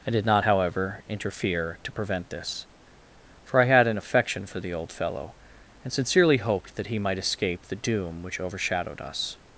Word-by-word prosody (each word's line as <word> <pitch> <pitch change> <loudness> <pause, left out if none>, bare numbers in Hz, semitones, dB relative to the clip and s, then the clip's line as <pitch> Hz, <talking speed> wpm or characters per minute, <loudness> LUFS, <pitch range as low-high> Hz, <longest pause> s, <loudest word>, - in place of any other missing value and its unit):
I - - -1
did 110 -2 +1
not, 105 -1 +5
however, 95 -1 +1
interfere 95 -5 -3
to - - -6
prevent 95 -5 -4
this, - - -6 0.8
for 130 - +3
I 125 - +9
had 125 -2 +8
an 110 -2 0
affection 95 0 +1
for 95 - -8
the 90 -1 -7
old 85 -1 -7
fellow, - - -5 0.5
and 130 - -8
sincerely 145 +4 +5
hoped 115 -3 -3
that 105 -2 -6
he 110 -1 -3
might 95 -2 -1
escape 90 -1 -1
the - - -6
doom 95 -6 -3
which 90 - -6
overshadowed 90 -1 -3
us. - - -4
100 Hz, 180 wpm, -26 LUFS, 90-115 Hz, 0.8 s, I